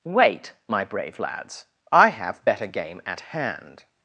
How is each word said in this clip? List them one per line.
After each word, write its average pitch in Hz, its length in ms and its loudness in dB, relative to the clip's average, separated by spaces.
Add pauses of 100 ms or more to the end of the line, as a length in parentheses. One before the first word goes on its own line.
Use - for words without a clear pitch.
Wait, 180 480 2 (160)
my 104 160 0
brave 87 360 -8
lads, - 460 -10 (260)
I 190 160 8
have 101 380 -6
better 107 240 0
game 90 400 -8
at 95 160 -8
hand!" 78 640 -8 (200)